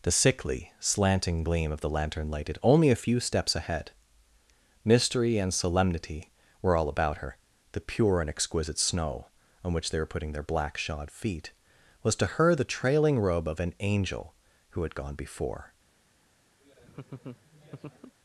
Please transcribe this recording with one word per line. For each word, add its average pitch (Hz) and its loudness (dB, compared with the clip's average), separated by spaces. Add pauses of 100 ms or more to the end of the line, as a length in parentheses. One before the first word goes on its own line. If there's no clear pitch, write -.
The - 0
sickly, - 0
slanting 95 2
gleam 82 0
of 73 -6
the 78 -2
lantern 76 -2
lighted 76 -6
only 147 8
a 120 6
few 120 0
steps - -2
ahead. - -6 (920)
Mystery 117 4
and 92 0
solemnity 87 0 (300)
were 90 4
all 80 2
about 76 0
her; - -12 (360)
the - -6
pure 98 2
and 76 -2
exquisite 78 -4
snow, 78 -2 (380)
on 87 -2
which 80 -2
they 82 -2
were 80 -2
putting 78 -6
their 73 -6
black 76 -4
shod 73 -8
feet, 90 -6 (500)
was 110 2
to 104 0 (120)
her 170 6
the 135 -2
trailing 147 2
robe 85 0
of 78 -4
an 87 -2
angel 101 -2 (340)
who 90 -6
had 78 -6
gone 71 -8
before. - -8 (2500)